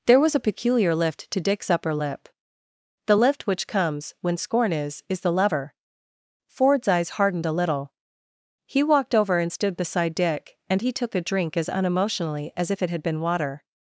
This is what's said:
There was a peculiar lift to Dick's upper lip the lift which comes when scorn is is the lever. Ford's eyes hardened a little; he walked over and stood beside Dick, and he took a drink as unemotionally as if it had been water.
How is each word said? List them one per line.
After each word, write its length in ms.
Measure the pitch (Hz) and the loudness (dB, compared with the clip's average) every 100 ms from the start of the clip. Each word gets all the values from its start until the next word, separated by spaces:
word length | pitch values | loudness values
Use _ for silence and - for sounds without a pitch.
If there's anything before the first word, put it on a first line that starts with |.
| - | 6
There 120 | 262 | 6
was 140 | 311 | 4
a 160 | 269 220 | 2 -2
peculiar 460 | - 233 247 185 | -2 -2 2 2
lift 340 | 160 165 - - | 2 -2 -4 -8
to 100 | 185 | -4
Dick's 280 | 170 202 - | -2 -4 -2
upper 240 | 170 160 | -2 0
lip 340 | 151 147 131 - _ _ _ _ _ _ _ - | -2 -4 -6 -14 _ _ _ _ _ _ _ 2
the 80 | |
lift 340 | 208 247 285 - | 4 4 2 -2
which 180 | 185 - | -4 -2
comes 460 | 208 170 147 - _ | -2 0 -2 -10 _
when 160 | 175 175 | -4 -4
scorn 340 | - 233 220 | -2 0 0
is 320 | 156 147 - _ | 0 -4 -8 _
is 120 | 185 | -2
the 100 | 175 | 0
lever. 420 | 175 202 156 139 _ _ _ _ _ _ _ _ | 0 0 -2 -6 _ _ _ _ _ _ _ _
Ford's 420 | - 262 285 - | 2 4 4 2
eyes 220 | 175 170 | 0 0
hardened 360 | - 202 175 165 | 0 0 2 -2
a 60 | |
little; 400 | 160 175 143 143 _ _ _ _ _ _ _ _ | 0 0 -2 -4 _ _ _ _ _ _ _ _
he 160 | 269 | 0
walked 320 | 294 294 - | 4 2 4
over 260 | 220 202 175 | 2 2 0
and 120 | 170 | 0
stood 260 | - 202 175 | -2 -2 -2
beside 380 | 175 185 170 | -4 -2 -2
Dick, 420 | 165 175 151 - _ _ | 0 -2 -2 -8 _ _
and 120 | 190 | -2
he 100 | 240 | -2
took 240 | 240 233 185 | -4 -4 -4
a 40 | |
drink 360 | 175 190 165 170 | -2 -2 -2 -2
as 120 | 160 | -2
unemotionally 840 | 190 185 180 208 - 165 147 147 - | -2 0 0 0 -2 -4 -4 -6 -6
as 140 | 170 | -4
if 100 | 196 | -2
it 100 | 175 | -2
had 120 | 170 | -2
been 180 | 165 156 | -4 -2
water. 440 | 165 175 143 143 _ _ | -2 -2 -4 -8 _ _